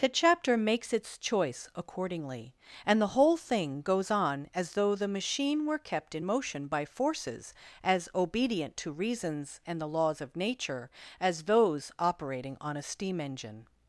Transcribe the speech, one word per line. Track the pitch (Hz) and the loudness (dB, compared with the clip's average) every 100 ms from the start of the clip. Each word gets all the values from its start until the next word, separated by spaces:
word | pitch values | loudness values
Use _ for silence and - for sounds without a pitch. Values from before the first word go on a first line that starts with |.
The | 262 | 2
chapter | - 330 339 269 233 | 6 6 6 4 4
makes | 214 233 - | 4 0 0
its | 226 - - | -2 -2 -8
choice | - 208 151 120 - | 0 2 2 -2 -12
accordingly, | - - - 185 175 139 127 120 _ - - - | -12 -10 -6 -4 -4 -6 -10 -12 _ -20 -6 4
and | 214 | 4
the | 202 | 4
whole | 240 302 330 | 6 6 6
thing | - 226 151 139 | 2 0 0 -2
goes | 147 190 185 | 2 2 2
on | 208 165 139 147 | 2 2 0 -4
as | 180 170 | -4 -2
though | 208 202 | 2 2
the | 202 202 | 2 0
machine | 196 - - 277 302 302 | -2 -4 0 0 2 0
were | 302 | -4
kept | - 156 - | -2 -6 -4
in | 156 | -6
motion | 180 240 262 143 143 | -2 -2 -2 -8 -4
by | 151 147 | -4 -4
forces | - 277 320 - 117 - - - - | -2 -2 -2 -8 -10 -14 -20 -20 -6
as | 185 185 170 190 | 0 0 0 -2
obedient | 180 220 254 202 139 - | 0 0 0 0 -4 -8
to | 170 | -10
reasons | 147 214 233 170 147 143 - - | -4 -4 -2 -4 -6 -8 -14 -8
and | 170 | -6
the | 156 | -4
laws | 160 160 151 | 0 0 0
of | 131 165 | -8 -4
nature | 202 254 - 131 120 - - - | -4 -4 -6 -8 -10 -18 -20 -2
as | 185 165 | -2 -2
those | 156 220 214 147 - - | 2 6 6 2 -6 -2
operating | 170 175 143 131 135 135 | -2 0 -6 -6 -8 -8
on | 151 147 | -6 -6
a | |
steam | - - 190 180 | -8 -6 -4 -4
engine. | 143 131 113 110 117 _ | -4 -8 -12 -14 -20 _